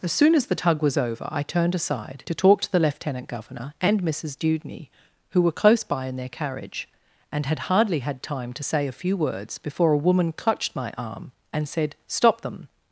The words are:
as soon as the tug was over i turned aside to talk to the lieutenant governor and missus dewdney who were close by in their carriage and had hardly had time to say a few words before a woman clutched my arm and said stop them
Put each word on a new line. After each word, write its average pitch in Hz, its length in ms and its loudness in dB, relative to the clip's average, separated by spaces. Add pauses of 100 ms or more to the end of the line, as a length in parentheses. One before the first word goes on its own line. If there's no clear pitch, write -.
as 180 80 -2
soon 311 220 4
as 311 140 2
the - 80 0
tug 160 280 2
was 147 160 2
over 117 320 -2
i 143 140 -4
turned 175 320 0
aside 131 500 -6
to 165 100 -4
talk 196 260 6
to - 100 -6
the 180 80 2
lieutenant 139 480 -2
governor 127 540 -10
and 202 200 2
missus 160 360 -4
dewdney 160 520 -4 (420)
who 180 100 4
were 170 100 4
close 220 320 4
by 131 240 -4
in 131 80 -6
their 127 140 -6
carriage 127 580 -6 (460)
and 147 120 -2
had 147 220 -4
hardly 190 320 2
had 131 240 -6
time 123 300 -6
to 143 100 -10
say 147 240 0
a 131 140 -6
few 190 180 0
words 113 400 -4
before 156 360 2
a 147 100 2
woman 175 300 4
clutched - 420 -2
my 123 240 -4
arm 113 320 -8 (200)
and 151 160 -2
said 151 280 -2 (120)
stop - 340 2
them - 260 -8 (240)